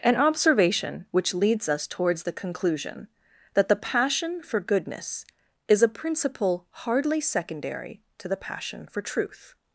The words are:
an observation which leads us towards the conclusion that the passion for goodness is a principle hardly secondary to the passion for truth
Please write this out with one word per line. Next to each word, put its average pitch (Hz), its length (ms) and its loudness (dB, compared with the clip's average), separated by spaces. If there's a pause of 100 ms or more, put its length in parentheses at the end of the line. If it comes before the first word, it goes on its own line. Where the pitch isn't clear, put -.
an 240 120 4
observation 220 960 2
which 180 220 0
leads 208 360 2
us 147 180 -2
towards 175 360 0
the 165 100 -4
conclusion - 760 -4 (460)
that 196 140 4
the 208 80 6
passion 285 680 -2
for 220 180 -4
goodness - 680 -4 (420)
is 208 140 6
a 233 60 8
principle 247 800 -2
hardly 277 500 -2
secondary 139 840 -4 (160)
to - 100 -12
the 185 80 0
passion - 540 -10
for 208 120 -6
truth - 560 -4 (180)